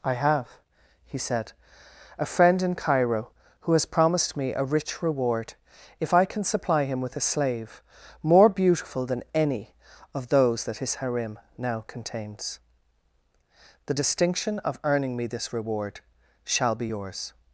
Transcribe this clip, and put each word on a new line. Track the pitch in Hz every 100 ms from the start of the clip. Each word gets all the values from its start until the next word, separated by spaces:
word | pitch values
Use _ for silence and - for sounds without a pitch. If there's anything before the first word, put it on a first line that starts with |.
"I | 135
have," | 123 147 151 120 - _ _ _ _
he | _ 131
said, | - 117 110 - _ - - - - -
"a |
friend | 151 - 175 185
in | 185
Cairo | 180 - 135 123 113 - _ _ _
who | -
has | 160
promised | - - 160 175 -
me | 147 131
a | -
rich | 135 151 - -
reward | 165 139 123 113 113 - _ - - _
if | 156
I | 175
can | 185 214
supply | 196 202 - 156
him | 139 127
with | 127
a | 139 -
slave, | 151 139 120 113 - _ - - -
more | 156 175 214
beautiful | 190 185 170 - 131
than | 127 131 -
any | 156 151 120 - _ - - -
of | 143 123
those | 139 127 117
that | - 110
his | 131 -
harem | 131 120 110 107 _ -
now | 123 113 107
contains. | 127 113 113 104 104 - - _ _ _ _ _ _ _ _ _ _ - _ -
The | 143
distinction | 139 - 175 180 - 208
of | - 131
earning | 151 143 135 120
me | 120
this | 117 -
reward | 117 110 107 104 - _ _ _ _
shall | - - 123
be | 110
yours." | 117 107 98 - - _ _